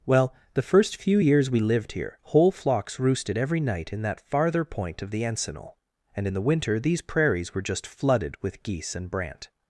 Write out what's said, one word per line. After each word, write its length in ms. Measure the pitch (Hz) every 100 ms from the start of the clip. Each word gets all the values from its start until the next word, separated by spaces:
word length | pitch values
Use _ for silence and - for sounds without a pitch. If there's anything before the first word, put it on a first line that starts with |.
Well, 280 | - 131 131 _ _
the 80 | -
first 360 | - 185 214 -
few 220 | - 208
years 320 | 156 147 131
we 100 | 120
lived 320 | 110 117 107
here, 280 | - 57 -
whole 300 | - 151 180
flocks 480 | - 143 117 - -
roosted 360 | 131 131 - 104
every 240 | 135 165
night 320 | 139 90 80
in 100 | 101
that 180 | 107 -
farther 440 | _ 143 165 165
point 380 | 156 - 90 92
of 80 | 98
the 120 | 107
encinal. 540 | 117 110 - 76 - _ _ _ _ -
And 100 | 98
in 80 |
the 80 | 95
winter 360 | 110 160 113 110
these 240 | 139 170
prairies 520 | - 160 156 90 87
were 80 | 95
just 240 | 95 92 -
flooded 500 | - 139 123 76 -
with 200 | 95 -
geese 320 | - 87 -
and 160 | 90 90
brant. 380 | 98 82 - - _